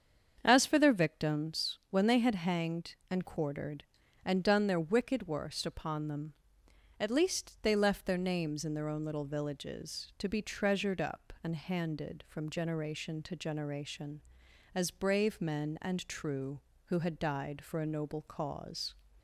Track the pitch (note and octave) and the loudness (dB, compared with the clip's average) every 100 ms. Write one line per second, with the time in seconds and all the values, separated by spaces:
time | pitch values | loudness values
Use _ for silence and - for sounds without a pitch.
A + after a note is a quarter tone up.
0 | _ _ _ - - C4 - D4+ D4 G#3 | _ _ _ 0 8 8 8 6 6 6
1 | D#3 _ D3+ D3+ D#3+ D#3+ - - _ F#3+ | 2 _ 0 0 -2 -2 -4 -6 _ 2
2 | G#3 B3 A#3+ G3+ E3+ E3+ E3 E3 - - | 4 6 4 2 0 0 0 -4 -6 -18
3 | _ F#3 - - D3 C#3+ D3 D3 - _ | _ -4 -2 -4 -4 -2 -6 -8 -14 _
4 | _ _ F#3 F#3 F#3+ G#3 G#3 F3 D#3 A3+ | _ _ 0 2 6 4 4 2 4 2
5 | - C4 F3+ D3 C#3+ - E3 - D#3+ D3+ | 2 -4 -2 -4 -4 -6 -6 -6 -4 -4
6 | D3+ D3 D#3 - _ _ _ - - - | -2 -6 -8 -12 _ _ _ -20 -20 -6
7 | G#3 B3+ F#4 - - - A3 G#3+ G3+ G3 | 0 2 2 0 -8 -2 2 6 4 2
8 | - F3+ F#3 F3+ D#3+ D3+ D#3 D3+ D3+ D3+ | 0 0 0 0 0 -2 -2 -2 -2 -2
9 | D#3 D3+ C#3+ D3 D3 C#3+ D3 - - - | -2 -4 -4 -2 -4 -6 -8 -8 -8 -10
10 | - _ G3+ G#3+ - - G3+ G3 G3+ F3+ | -12 _ -2 -2 -4 0 2 2 0 0
11 | D3+ - _ - E3+ D#3+ - F3+ E3 D3+ | -2 -4 _ -8 -6 -6 -4 -2 -2 -4
12 | D3 E3+ - - D#3 - E3 D#3+ D3+ D#3 | -6 -10 -10 -8 -6 -4 -2 -2 -4 -6
13 | - D#3 - E3+ E3+ D3+ D3 C#3+ D3 - | -6 -8 -8 -6 -4 -4 -4 -6 -8 -10
14 | D3 D3+ - - - - - F#3 F3 - | -10 -12 -18 -20 -20 -20 -6 -2 -2 0
15 | F#3+ G3+ G#3+ - E3 D3 D3+ D#3 F#3 F3+ | 2 4 2 0 -2 0 -2 -4 -2 -4
16 | - - D#3+ C#3 C3+ C#3+ _ _ _ F3 | -4 -6 -4 -2 -4 -8 _ _ _ 0
17 | E3+ D#3 D#3+ C#3 C#3+ C#3+ - D#3+ D#3 D3+ | 0 -2 -2 -2 -6 -10 -6 -4 -2 -2
18 | D3+ D#3 - - D3 C#3+ G1+ - - - | -4 -6 -8 -6 -4 -4 -8 -8 -8 -10
19 | _ - | _ -20